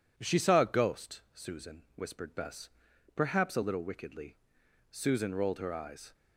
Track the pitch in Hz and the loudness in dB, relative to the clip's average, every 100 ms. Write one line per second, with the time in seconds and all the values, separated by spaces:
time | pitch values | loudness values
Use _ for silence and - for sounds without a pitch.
0 | _ _ - 175 - 175 113 123 113 - | _ _ 0 2 6 6 6 4 2 0
1 | - - _ - - 82 78 80 _ - | -14 -20 _ -14 -10 -10 -12 -16 _ -10
2 | 92 - 80 - 76 - - _ _ _ | -10 -8 -8 -6 -8 -10 -18 _ _ _
3 | _ - 147 190 185 127 101 95 87 92 | _ -2 2 2 2 0 0 -2 -4 -8
4 | 76 78 73 _ _ _ _ _ _ - | -10 -12 -14 _ _ _ _ _ _ -4
5 | 143 123 104 95 98 90 92 82 76 73 | 0 2 0 0 0 0 -4 -6 -8 -14
6 | - _ _ | -20 _ _